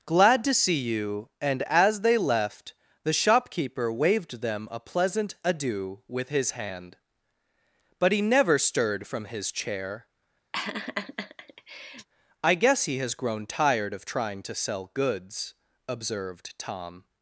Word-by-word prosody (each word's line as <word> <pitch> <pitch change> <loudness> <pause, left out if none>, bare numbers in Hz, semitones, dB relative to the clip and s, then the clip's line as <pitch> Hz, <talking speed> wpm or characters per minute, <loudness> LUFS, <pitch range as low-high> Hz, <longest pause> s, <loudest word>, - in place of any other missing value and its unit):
"Glad 205 +9 +7
to 275 - +3
see 180 - +4
you," 105 -3 -4
and 135 -2 -1
as 200 +5 +4
they 230 +2 +5
left 110 - -1 0.3
the 155 - 0
shopkeeper 155 - +2
waved 165 - +1
them 110 -2 -4
a 115 - -7
pleasant 190 - -1
adieu 120 - -3
with 125 +1 -5
his 140 -5 +1
hand. 90 -2 -9 1.0
But 180 +1 +5
he 210 0 +3
never 245 - +5
stirred 105 -4 +1
from 110 - -6
his 105 -3 -4
chair. 100 +3 -6 2.4
"I 165 +3 +6
guess 245 +8 +4
he 135 -6 -2
has 125 -3 -2
grown 110 -4 -5
tired 110 -8 +1
of 95 - -12
trying 100 -3 -4
to - - -9
sell 95 0 -4
goods," 105 -8 -3 0.3
observed 110 -7 -6
Tom. 90 +1 -10
125 Hz, 130 wpm, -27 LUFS, -, 2.4 s, Glad